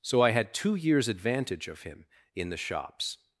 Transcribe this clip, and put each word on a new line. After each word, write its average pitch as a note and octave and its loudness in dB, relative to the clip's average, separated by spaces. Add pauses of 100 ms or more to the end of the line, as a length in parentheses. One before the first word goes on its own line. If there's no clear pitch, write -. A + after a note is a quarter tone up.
So B2 2
I A#2+ 8
had A2+ 0
two G#3 0
years D#3 2
advantage A2 -2
of D#2+ -14
him D2+ -16 (300)
in F2 -4
the F2 -6
shops. - -8 (200)